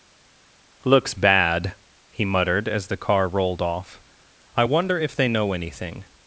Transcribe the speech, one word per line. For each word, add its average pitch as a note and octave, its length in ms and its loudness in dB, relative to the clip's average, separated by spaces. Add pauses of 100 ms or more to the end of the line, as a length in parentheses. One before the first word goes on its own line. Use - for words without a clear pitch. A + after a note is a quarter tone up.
(840)
"Looks C3 300 4
bad," F#2 600 2 (340)
he G#2+ 160 -4
muttered F#2+ 420 0
as G#2 200 -4
the G2 100 -4
car G2 300 0
rolled F#2 340 -2
off; F2 400 -6 (560)
"I A#2+ 60 4
wonder E3+ 360 0
if D#3 160 -4
they C3 140 0
know G#2+ 260 0
anything. F2 520 -8 (220)